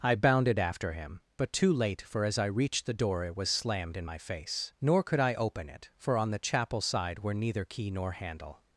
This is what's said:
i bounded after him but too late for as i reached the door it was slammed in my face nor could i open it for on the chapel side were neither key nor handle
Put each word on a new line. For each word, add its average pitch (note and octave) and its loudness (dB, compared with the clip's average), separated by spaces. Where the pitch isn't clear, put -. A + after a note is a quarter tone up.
i B2 4
bounded B2+ 6
after F2 0
him D#2+ -10
but - -2
too F#3+ 4
late A2 2
for G#2+ -2
as G#2 0
i G#2 2
reached A#2 0
the B2+ -2
door G2 0
it E2+ -6
was F#2+ -2
slammed F#2 -2
in F2 -6
my E2 -8
face - -8
nor E3+ 4
could D#3 0
i B2+ 2
open G#2+ -4
it - -18
for C3 0
on A2 2
the G#2 -2
chapel A#2 -2
side F2 -2
were G#2 -2
neither G#2+ -2
key G#2 -6
nor F#2 -2
handle D#2+ -10